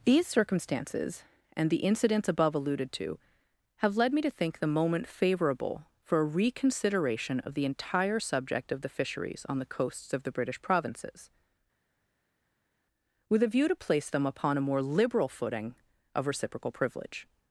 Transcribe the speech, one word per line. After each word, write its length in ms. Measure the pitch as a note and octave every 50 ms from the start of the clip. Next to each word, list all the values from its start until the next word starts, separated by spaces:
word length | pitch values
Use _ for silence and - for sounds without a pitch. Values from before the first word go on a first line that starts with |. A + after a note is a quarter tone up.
| _
These 240 | A#3+ B3+ D#4+ F4
circumstances 960 | - - B3 G#3 - F#3+ F3 - - D3 A#2+ - - - - D#2 - - - - _ _ _ _ _ -
and 140 | - D#3+ D#3+
the 140 | E3 - -
incidents 440 | F#3+ G#3+ - - A3 G#3+ G#3+ -
above 280 | - E3+ - D#3+ D#3 D3+
alluded 360 | D3 C#3 C#3+ C#3+ C#3 C3 - -
to 260 | - - D#2+ D#2+ - _ _ _ _ _ _ _ _ _ _ _
have 200 | _ - G#3 G3+
led 160 | A3 A#3 C4+ C#4
me 80 | D4+
to 100 | D4+ D4
think 260 | - - F3 E3 -
the 100 | - -
moment 380 | D3+ D3+ D#3 E3 E3 E3+ E3+ -
favorable 800 | - - - F#3+ F#3 F#3 F3 F3 C#3+ C3 - - - - - - _ _ _ _
for 180 | - F3 D#3+
a 100 | D#3 D3+
reconsideration 1080 | D3+ F3 G#3 B3 - - - C4+ - - - G#3 G3+ F#3+ D#3 B2+ A2+ A2 - - C3+ B2
of 120 | - - C#3+
the 120 | D3 C#3
entire 540 | C3+ C3+ - - - - F3+ F#3 G3 G#3+
subject 540 | A3+ - - - C3+ C3 - - B2+ - -
of 80 | - C3+
the 80 | C#3
fisheries 580 | C3+ - - C3+ - - - F2+ - - - - -
on 80 | C#3 C3+
the 120 | C3 _
coasts 420 | - - C3 B2+ - - - - -
of 100 | C3 -
the 80 | C3
British 300 | - - B2 A#2+ B2+ -
Provinces, 680 | - - F#3+ F3 D3+ A#2 - - - - _ - - - _ _ _ _ _ _ _ _ _ _ _ _ _ _ _ _ _ _ _ _ _ _ _ _ _ _ _ _ _ _ _ _ _ _ _ _ _ _ _ _
with 120 | G#3+ G#3+
a 60 | A#3+
view 200 | A3 G#3+ B3+ D4
to 80 | D#4+ F#4
place 360 | _ - - E3+ D3 - -
them 160 | - C#3+ C#3+
upon 320 | C3+ - - - D3 C#3+ C#3+
a 80 | C#3
more 160 | C#3 C#3 C#3 C3+
liberal 460 | C3+ D3 F3 A3+ B3+ A#3+ A3+ D3+ -
footing 460 | - - B2 A2 A#2 A2 G#2 A#2 B2 _ _ _ _ _ _ _ _
of 120 | - C3
reciprocal 440 | C#3+ C#3 - - - - - - B2
privilege. 560 | - - C3+ B2 - - - - - - - _ _ _ _ _